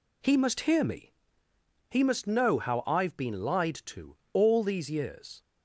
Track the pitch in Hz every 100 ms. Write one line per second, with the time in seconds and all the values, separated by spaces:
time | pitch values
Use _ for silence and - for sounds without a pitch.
0 | _ _ - 277 262 - - 320 143 -
1 | - _ _ _ _ _ _ _ _ 247
2 | 269 240 202 220 247 135 120 120 - 165
3 | 185 - 123 101 110 185 165 147 - -
4 | 76 - _ 190 220 226 202 190 135 151
5 | 139 - - - _ _